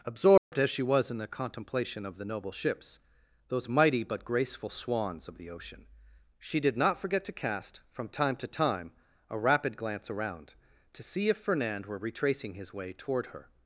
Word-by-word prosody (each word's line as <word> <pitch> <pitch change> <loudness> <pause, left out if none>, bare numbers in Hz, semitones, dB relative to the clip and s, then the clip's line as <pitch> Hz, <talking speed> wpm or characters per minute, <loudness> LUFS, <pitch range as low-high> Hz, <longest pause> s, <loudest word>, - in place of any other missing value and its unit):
Absorbed 185 +10 +7
as 135 0 +5
she - - -1
was 130 -1 +3
in 115 - -5
the 110 - -6
contemplation 120 -3 -4
of 95 -2 -9
the 100 - -8
noble 100 -2 -5
ships - - -3 0.5
those 125 -2 -2
mighty 145 -1 +6
but - - -5
graceful 125 +1 -1
swans 105 -9 -3
of 85 - -14
the 85 -1 -13
ocean 85 0 -13 0.5
she 155 - -1
did 140 -2 +3
not 195 -2 +4
forget 195 -1 -1
to - - -7
cast, - - -5
from 125 -4 -9
time 140 -2 +1
to - - -6
time, 100 - 0 0.4
a 110 - -5
rapid 145 +4 +3
glance 110 -3 -6
around, 100 -9 -6 0.4
to - - -11
see 200 +4 0
if 215 - +4
Fernand 130 - -1
were 105 -1 -7
retracing 115 0 -2
his 95 -1 -12
way 95 -2 -8
toward 125 +5 -3
her. - - -16
120 Hz, 190 wpm, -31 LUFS, 100-140 Hz, 0.5 s, Absorbed